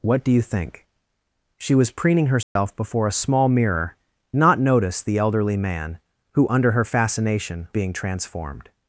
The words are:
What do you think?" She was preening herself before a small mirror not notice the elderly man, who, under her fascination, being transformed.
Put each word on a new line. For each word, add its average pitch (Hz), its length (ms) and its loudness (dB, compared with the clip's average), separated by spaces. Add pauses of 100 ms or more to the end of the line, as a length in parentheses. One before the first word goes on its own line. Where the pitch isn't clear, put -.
What 120 200 0
do 131 80 2
you 123 100 4
think?" 90 460 -6 (720)
She - 160 0
was 131 160 4
preening 170 360 2
herself 110 480 -2
before 110 300 -2
a 104 60 0
small 131 360 0
mirror 104 500 0 (380)
not 160 220 4
notice 123 440 2
the 104 160 -2
elderly 104 400 0
man, 85 420 -4 (320)
who, 143 160 2
under 123 240 2
her 113 140 0
fascination, 107 840 -2
being 95 220 -4
transformed. 85 800 -8 (180)